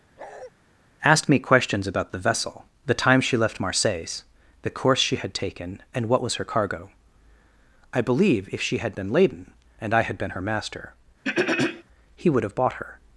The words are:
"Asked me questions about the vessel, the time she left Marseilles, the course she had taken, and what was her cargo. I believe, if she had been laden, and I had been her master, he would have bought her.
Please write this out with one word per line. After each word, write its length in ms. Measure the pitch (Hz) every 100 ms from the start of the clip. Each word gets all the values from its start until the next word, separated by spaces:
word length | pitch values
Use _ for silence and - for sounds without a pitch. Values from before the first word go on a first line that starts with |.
| _ _ - - 508 _ _ _ _ _
"Asked 280 | 143 156 -
me 80 | 131
questions 480 | - 127 - 104 95
about 260 | 95 92
the 80 | 98
vessel, 460 | 98 113 - - - _
the 80 | -
time 300 | 117 131 131
she 140 | - 117
left 260 | 110 -
Marseilles, 640 | 95 - 113 87 82 - _ _ _ _
the 80 | 110
course 280 | - 131 131
she 160 | -
had 180 | 123 104
taken, 480 | - 95 - 87 98 -
and 140 | 127 113
what 120 | 123
was 140 | 120
her 100 | -
cargo. 460 | - 113 101 82 90 _ _ _ _ _ _ _ _ _ _
I 80 | 131
believe, 480 | 120 127 202 110 95
if 80 | -
she 180 | - 110
had 180 | 113 98
been 160 | 98
laden, 420 | 139 190 85 92 _ _ _
and 100 | 107
I 100 | 113
had 180 | 110 101
been 180 | 95 95
her 40 |
master, 520 | 98 107 - - - _ _ _ - - - - - - _ _ _
he 140 | - 180
would 160 | 131
have 100 | 104
bought 200 | - 127
her. 260 | - - - _